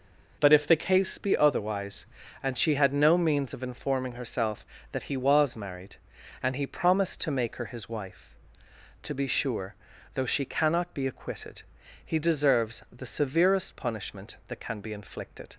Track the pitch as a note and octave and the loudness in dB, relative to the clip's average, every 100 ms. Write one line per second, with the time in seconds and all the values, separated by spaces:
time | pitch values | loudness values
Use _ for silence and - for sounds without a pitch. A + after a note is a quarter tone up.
0 | - - - - D3 D3 - E3 - F#3+ | -20 -20 -20 4 6 6 6 2 4 2
1 | F#3+ - G3+ F3+ D3 B2 G#2 G2+ G2+ - | 2 -2 0 4 4 2 -2 -4 -6 -10
2 | - - - - C3+ B2+ - C#3+ C#3 C#3+ | -16 -20 -20 -6 -4 0 0 2 2 4
3 | D3+ F3 E3 D3 C3+ B2 B2+ A#2+ - C3 | 4 4 4 2 -2 -6 -8 -6 -2 -2
4 | B2+ A#2+ A#2+ - A2 G#2+ - - - C3+ | -2 -8 -6 0 0 -2 -12 -20 -8 -8
5 | - C3+ C3 D3 C#3+ A2+ G2 F2+ F#2+ - | -4 0 4 4 4 -2 -8 -8 -12 -18
6 | - - - - C3 C3 C#3 - F3 F#3+ | -20 -20 -20 -4 -4 -2 -6 2 2 4
7 | F#3+ - - C3+ A#2+ - A#2 A#2+ - A2+ | 0 -2 -2 0 -2 -4 -8 -8 -6 -6
8 | F#2+ - - - - - - - - - | -6 -12 -20 -20 -20 -20 -20 -20 -20 -14
9 | - C3+ C3+ - C#3 A2 F#2+ - - - | -6 -2 0 0 0 -2 -4 -12 -20 -20
10 | - - B2+ - C3+ - D#3 E3+ F3 C#3 | -8 -4 0 0 -2 0 0 0 -2 -4
11 | C3 - - - - - - - - - | -4 -4 -8 -8 -10 -14 -20 -20 -20 -20
12 | - D#3+ D#3+ D3 C#3+ B2 A2 - - A#2+ | -4 -2 0 2 4 4 2 -6 -12 -12
13 | B2 - C3+ D3+ F3+ F#3+ - - B2 A2 | -8 -2 0 4 4 2 -2 -4 -4 -4
14 | - G2+ G2+ - - A#2 - G#2+ G#2+ G#2 | -8 -10 -12 -16 -10 -10 -6 -6 -6 -8
15 | G2+ - G2 - - | -8 -10 -10 -10 -14